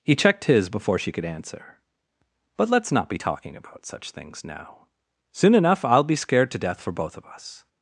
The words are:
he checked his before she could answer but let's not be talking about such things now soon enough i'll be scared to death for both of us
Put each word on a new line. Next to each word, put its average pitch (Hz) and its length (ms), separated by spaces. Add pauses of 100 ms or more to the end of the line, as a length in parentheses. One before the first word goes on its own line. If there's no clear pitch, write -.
he 147 120
checked - 300
his 104 240
before 92 300
she - 140
could 85 140
answer - 540 (760)
but 220 140
let's 240 220
not 123 180
be 92 80
talking 73 400
about - 300
such - 260
things - 320
now - 440 (440)
soon 208 220
enough 185 300
i'll 131 200
be 151 120
scared 127 360
to - 60
death 90 220
for 95 120
both 85 260
of - 80
us - 380 (180)